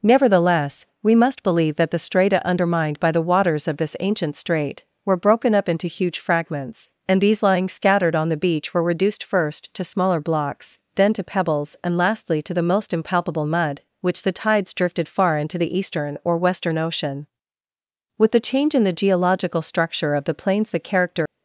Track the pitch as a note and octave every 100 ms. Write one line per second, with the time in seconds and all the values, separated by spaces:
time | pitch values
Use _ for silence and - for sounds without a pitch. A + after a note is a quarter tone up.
0 | G#3 C4+ C4 F#3 F3 E3+ C#3+ - - _
1 | G#3 A3+ B3 - G3 E3+ D#3+ D3+ E3 E3+
2 | - F#3 G3 G3 - F3+ E3+ E3+ D#3 D3
3 | E3 E3 E3 F3+ F#3 D3+ - D3 D#3 -
4 | F#3+ G#3+ D#3 - - E3 C#3+ - _ _
5 | - F3+ G3+ A3+ B3 G#3 G3 E3 F3 -
6 | F3+ - - E3+ E3 D3 C3 - - _
7 | - F#3+ G3+ G#3+ G3+ F#3 F#3 - G3 G3
8 | F3 D#3+ D#3+ D3+ F3+ D#3 - F3 E3+ E3+
9 | G3 - - F#3+ D3+ - - - F3+ -
10 | F#3 E3+ D3 D#3 C#3+ - - - _ -
11 | G3+ G#3+ F3+ G3 E3+ D3 D3 - F3+ F3
12 | F3+ A3 - D#3 - F3 E3+ G3 - E3
13 | D#3+ F3+ E3+ D#3 D3+ E3 D#3 C#3+ _ _
14 | F3+ F3 G3 F3+ A3 G#3+ F#3+ - F3+ -
15 | D#3+ - F#3 D3+ D3+ E3+ E3+ F#3 F#3+ E3+
16 | D3 D3 F3 E3+ F3+ F#3 F3 D#3+ E3 -
17 | D3 C#3 D3 _ _ _ _ _ _ _
18 | _ - A3 A#3 - C4+ D4 C#4 G3 E3+
19 | G3 F3+ F3+ F#3 F3+ E3 D#3+ - E3 -
20 | D3+ D3 C#3 D3+ G3+ G3+ G#3+ E3+ - F#3
21 | F3+ - D3+ _